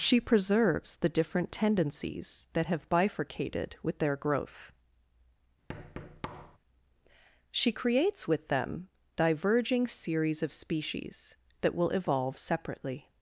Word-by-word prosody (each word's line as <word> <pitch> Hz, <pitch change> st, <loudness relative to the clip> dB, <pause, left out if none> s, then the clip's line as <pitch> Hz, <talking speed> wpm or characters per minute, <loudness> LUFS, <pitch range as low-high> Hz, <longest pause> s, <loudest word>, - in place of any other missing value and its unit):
She 250 Hz, -2 st, +7 dB
preserves 210 Hz, -5 st, +3 dB
the 170 Hz, -, +1 dB
different 165 Hz, +2 st, 0 dB
tendencies 195 Hz, -9 st, -1 dB
that 165 Hz, -1 st, +1 dB
have 165 Hz, -3 st, -3 dB
bifurcated 170 Hz, -5 st, -1 dB
with 165 Hz, +1 st, -3 dB
their 145 Hz, -3 st, +1 dB
growth. 140 Hz, 0 st, -3 dB, 2.8 s
She 240 Hz, -, +3 dB
creates 265 Hz, -, +1 dB
with 155 Hz, -1 st, 0 dB
them 150 Hz, +6 st, -2 dB, 0.3 s
diverging 215 Hz, -, +3 dB
series 160 Hz, -7 st, -1 dB
of 160 Hz, -3 st, -2 dB
species 155 Hz, 0 st, -4 dB, 0.2 s
that -, -, +2 dB
will 175 Hz, 0 st, +2 dB
evolve 135 Hz, -7 st, -1 dB
separately. 150 Hz, -4 st, -4 dB
165 Hz, 105 wpm, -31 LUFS, 155-210 Hz, 2.8 s, She